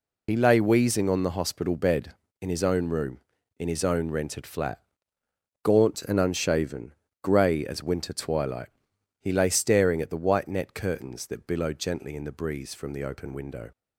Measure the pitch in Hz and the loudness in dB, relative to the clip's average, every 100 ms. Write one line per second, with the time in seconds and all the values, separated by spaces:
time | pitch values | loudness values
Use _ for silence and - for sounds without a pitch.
0 | _ _ - 113 120 117 104 117 120 110 | _ _ -2 2 6 6 6 4 4 2
1 | 98 95 90 92 85 - 85 82 92 78 | 2 2 0 -2 -6 -4 -4 0 2 2
2 | 73 _ _ _ 95 85 92 92 87 80 | -2 _ _ _ -6 0 2 2 0 -2
3 | 69 64 _ _ _ _ 85 80 92 87 | -4 -8 _ _ _ _ -4 0 0 0
4 | 82 78 76 - - - 71 - _ _ | 0 -4 -6 -10 -10 -6 -6 -6 _ _
5 | _ _ _ _ _ _ - 107 110 - | _ _ _ _ _ _ 4 6 4 0
6 | - 101 92 90 - 80 73 69 60 _ | -2 2 2 0 0 0 0 -6 -14 _
7 | _ _ - 101 95 80 - 78 78 87 | _ _ 4 4 6 2 -4 -6 -2 -4
8 | - 87 - 80 69 62 - _ _ _ | -4 -8 -2 -2 -2 -6 -10 _ _ _
9 | _ _ 98 92 92 - - 104 92 82 | _ _ -2 2 2 2 4 4 4 2
10 | 76 82 90 98 - 95 - - 101 82 | -4 -2 2 2 0 -6 -6 -6 -4 -4
11 | 67 60 - 58 - 85 82 71 90 85 | -8 -12 -10 -12 -4 -2 -2 -2 -4 -4
12 | 71 73 73 71 80 71 67 - 71 71 | -6 -8 -10 -6 -6 -6 -10 -10 -8 -6
13 | 69 67 69 67 69 65 58 _ _ | -8 -8 -10 -10 -10 -12 -14 _ _